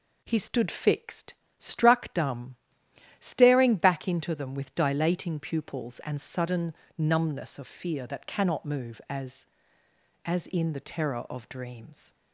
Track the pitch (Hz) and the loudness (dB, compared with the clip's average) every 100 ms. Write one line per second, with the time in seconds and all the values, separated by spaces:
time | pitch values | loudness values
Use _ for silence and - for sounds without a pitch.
0 | _ _ - 226 - 247 196 - - - | _ _ -2 -2 0 0 0 2 2 2
1 | - - - - _ _ - - 233 247 | -4 -14 -14 -20 _ _ -8 6 6 6
2 | - - 143 120 123 127 _ _ _ - | 2 -2 0 -2 -8 -16 _ _ _ -20
3 | - - - - 247 254 262 202 190 165 | -20 -16 -12 6 8 8 6 6 4 4
4 | - 175 165 147 131 139 135 - 143 139 | -2 -2 -2 -4 -4 -4 -6 0 2 4
5 | 160 180 170 151 - 160 - 135 120 - | 2 2 -2 -4 -2 -4 -4 -8 -8 -10
6 | - 143 - - 170 180 170 - _ - | -6 -6 -4 -2 0 0 -2 -6 _ -2
7 | 156 160 160 135 120 - 135 - 180 147 | 2 2 2 -2 -8 -12 -14 -8 -4 -4
8 | 123 139 - - 190 156 147 143 117 113 | -6 -10 -6 0 0 0 -4 -4 -6 -12
9 | - 135 131 - - _ _ _ _ _ | -8 -8 -8 -12 -20 _ _ _ _ _
10 | _ _ - 180 - 175 165 143 - - | _ _ -2 -2 0 -2 -2 -2 -6 -2
11 | 151 120 - 127 - 131 123 120 113 143 | -2 -2 -6 -10 -10 -10 -10 -12 -16 -18
12 | - _ _ | -20 _ _